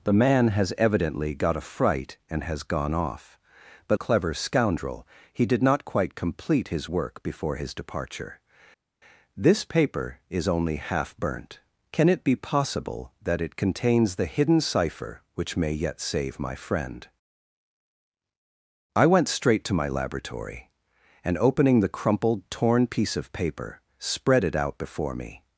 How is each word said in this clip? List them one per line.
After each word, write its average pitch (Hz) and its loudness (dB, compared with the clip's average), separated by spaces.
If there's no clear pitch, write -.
"The 104 2
man 120 6
has 98 0
evidently 80 0
got 80 0
a 76 -6
fright 76 -2
and 78 -4
has 76 -6
gone 76 -4
off. 80 -6
But 104 2
clever 95 0
scoundrel, 78 -2
he 120 0
did 110 2
not 135 2
quite 92 -2
complete 98 -2
his 78 -4
work 80 -4
before 76 -4
his 69 -8
departure. - -10
This 139 4
paper 71 -2
is 87 -2
only 85 0
half 73 -4
burnt. - -8
Can 165 4
it 185 -2
be 127 2
possible 65 -4
that 87 0
it 82 -6
contains 110 2
the 95 -2
hidden 156 2
cipher 82 -4
which - -6
may 78 0
yet 78 -4
save 67 -4
my 65 -6
friend?" 64 -6
I 117 6
went 170 6
straight - 2
to 104 0
my 73 0
laboratory, 65 -6
and 85 0
opening 131 6
the 95 4
crumpled, 110 0
torn 120 2
piece - -2
of 78 -6
paper 71 -6
spread - 2
it 78 -2
out 73 -2
before 73 -6
me. 60 -12